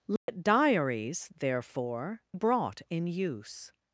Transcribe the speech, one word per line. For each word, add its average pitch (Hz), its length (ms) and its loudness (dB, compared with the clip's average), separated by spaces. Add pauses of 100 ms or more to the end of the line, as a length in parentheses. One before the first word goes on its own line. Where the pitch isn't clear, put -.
Let - 360 -4
diaries, 165 960 2
therefore, 127 920 -4
brought 214 580 0
in 170 200 -2
use. 170 640 -6 (200)